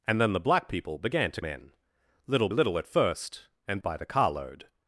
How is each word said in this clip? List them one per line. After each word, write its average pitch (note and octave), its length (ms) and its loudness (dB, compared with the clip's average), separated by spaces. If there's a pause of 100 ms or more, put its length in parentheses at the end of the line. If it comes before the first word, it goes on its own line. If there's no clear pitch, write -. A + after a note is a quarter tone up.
And A2 140 2
then A2 120 4
the F#2 60 0
"black C3+ 280 2
people" D#2+ 300 -6
began A2 340 -2
to - 140 -8
in, C#2 280 -10 (540)
little A#2+ 240 2
little G#2+ 280 2
at D#2+ 80 -4
first, - 600 -2 (180)
and G2+ 160 -4
by E2+ 200 -4
the E2+ 80 -8
carload. D2 600 -2 (200)